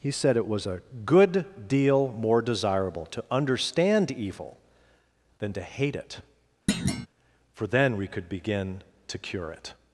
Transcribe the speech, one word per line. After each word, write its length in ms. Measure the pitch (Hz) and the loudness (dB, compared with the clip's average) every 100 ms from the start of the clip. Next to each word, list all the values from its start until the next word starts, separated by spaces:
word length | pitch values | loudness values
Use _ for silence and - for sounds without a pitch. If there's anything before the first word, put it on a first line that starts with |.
He 80 | 139 | -4
said 260 | - 143 | 2 2
it 120 | 117 104 | 4 2
was 180 | 104 | -2
a 160 | 101 90 - 127 | -4 -8 -12 -12
good 600 | 104 175 196 185 165 - 101 | 4 6 8 4 -4 -14 -2
deal 400 | 139 139 139 135 | 2 4 4 2
more 340 | 120 110 117 | -2 2 4
desirable 640 | 117 107 104 95 95 82 | 2 0 0 0 -2 -6
to 180 | 80 - - | -10 -12 -4
understand 800 | 127 143 123 - - 185 214 156 | -2 0 0 0 0 2 2 0
evil 480 | 120 101 - 67 - _ _ _ _ _ _ _ _ | -4 -8 -8 -16 -18 _ _ _ _ _ _ _ _
than 160 | 101 | -8
to 80 | 98 | -8
hate 340 | 90 - 143 | -10 -4 -4
it, 260 | 95 - - - _ _ _ - - - - - _ _ _ _ | -4 -12 -18 -18 _ _ _ -4 0 -2 -2 -10 _ _ _ _
for 140 | - 104 | -8 0
then 280 | 127 139 104 | 4 4 2
we 120 | 95 | -4
could 200 | 107 87 | -6 -6
begin 540 | 95 110 101 95 95 - _ - | -6 -2 -2 -2 -8 -14 _ -12
to 100 | - | -12
cure 340 | - 98 80 | -8 -8 -8
it. 260 | 82 - - _ | -12 -16 -20 _